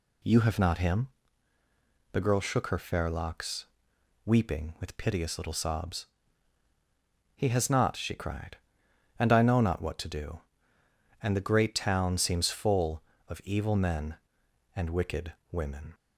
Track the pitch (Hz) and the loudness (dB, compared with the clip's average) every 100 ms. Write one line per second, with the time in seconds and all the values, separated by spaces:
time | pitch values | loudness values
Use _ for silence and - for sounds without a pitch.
0 | _ _ 101 117 110 101 92 85 87 95 | _ _ 4 4 4 2 2 2 0 0
1 | 131 _ _ _ _ _ _ _ _ _ | -2 _ _ _ _ _ _ _ _ _
2 | _ 107 101 101 - - - 90 - 87 | _ -2 2 2 2 -4 -2 -6 -2 -2
3 | 82 82 82 - - - - _ _ _ | 0 -2 -4 -6 -8 -10 -12 _ _ _
4 | _ _ - 117 113 71 78 - - - | _ _ 2 2 4 -4 -6 -10 -12 -4
5 | - 92 80 - - 76 80 78 85 - | -2 -2 -4 -6 -6 -4 -4 -4 -6 -10
6 | - _ _ _ _ _ _ _ _ _ | -14 _ _ _ _ _ _ _ _ _
7 | _ _ _ _ 131 120 - 131 95 - | _ _ _ _ 0 0 2 2 2 0
8 | - - - 78 - - _ _ _ _ | -10 -8 -8 -8 -12 -18 _ _ _ _
9 | _ - 117 117 120 123 107 80 82 - | _ -2 4 6 6 6 4 0 -6 -6
10 | 85 78 73 80 _ _ _ _ _ _ | -8 -8 -8 -12 _ _ _ _ _ _
11 | _ _ 107 98 95 110 110 - - 95 | _ _ -2 0 4 4 4 0 0 2
12 | 92 90 - 87 - - 107 98 80 80 | 2 0 0 0 -2 0 2 2 2 -4
13 | _ _ _ 82 - 101 107 101 90 80 | _ _ _ -12 -4 -2 0 2 2 0
14 | 76 80 _ _ _ _ _ - 82 87 | -6 -10 _ _ _ _ _ -6 -2 -2
15 | 90 78 82 - _ 87 73 69 80 - | -2 -4 -8 -14 _ -6 -6 -8 -14 -18
16 | _ | _